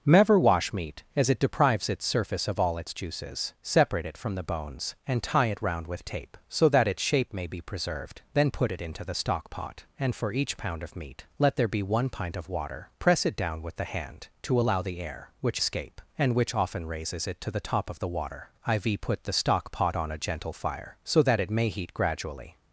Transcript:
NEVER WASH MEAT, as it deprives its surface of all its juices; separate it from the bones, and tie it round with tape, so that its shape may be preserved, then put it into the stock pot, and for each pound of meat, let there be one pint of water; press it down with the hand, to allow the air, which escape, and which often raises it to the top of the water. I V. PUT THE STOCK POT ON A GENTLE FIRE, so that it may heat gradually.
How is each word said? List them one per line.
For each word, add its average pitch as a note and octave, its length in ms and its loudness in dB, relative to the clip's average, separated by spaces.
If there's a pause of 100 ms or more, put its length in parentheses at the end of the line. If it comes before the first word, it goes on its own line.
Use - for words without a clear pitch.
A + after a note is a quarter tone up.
NEVER G3 360 8
WASH G2+ 340 6
MEAT, E2 300 -6 (120)
as C3 140 4
it C3 80 4
deprives C3 500 4
its - 200 -2
surface - 400 0
of G2 120 -2
all F2 200 2
its E2+ 120 -10
juices; - 680 -8
separate G#2 460 2
it D#2 100 -8
from G#2+ 160 -4
the F#2 80 -2
bones, D#2 540 -6 (100)
and B2 160 0
tie C#3 240 2
it G#2+ 160 -2
round E2+ 240 -2
with F2 180 -6
tape, - 340 -10 (120)
so - 180 4
that B2 200 6
its F#2+ 160 -2
shape - 280 0
may F#2 140 -4
be E2+ 160 -8
preserved, - 640 -8 (100)
then D3 160 4
put A#2+ 220 0
it F2 100 -6
into E2 240 -6
the F#2 80 -4
stock - 380 -2
pot, - 340 -10 (140)
and C3 160 0
for G#2 180 -4
each C#3 240 -2
pound E2+ 240 -4
of E2 140 -10
meat, D2+ 320 -10 (100)
let C#3+ 180 4
there A#2+ 120 2
be G#2 160 0
one A2+ 260 0
pint F2 260 -4
of F#2 140 -8
water; D2+ 480 -6
press F3 300 2
it - 80 -2
down E2 260 -4
with E2 140 -8
the F2+ 100 -4
hand, - 440 -8 (120)
to B2 180 2
allow G#2+ 240 2
the F2+ 200 -6
air, C#2+ 300 -10 (100)
which - 180 -2
escape, - 440 -4 (160)
and B2+ 200 2
which A#2+ 180 2
often F#2 320 0
raises E2 400 -6
it F#2 160 -6
to - 80 -4
the G2 100 -2
top - 300 -2
of - 80 -8
the F#2+ 100 -4
water. D#2+ 440 -6 (120)
I A2+ 140 2
V. G#2 180 0
PUT - 280 -4
THE - 100 -4
STOCK - 380 0
POT F2+ 240 0
ON D#2 160 -2
A D#2 80 -6
GENTLE E2 340 -6
FIRE, - 500 -8
so D#3 200 4
that A2+ 160 4
it F#2 100 -2
may A2 200 2
heat F2+ 240 -6
gradually. D#2 640 -4 (160)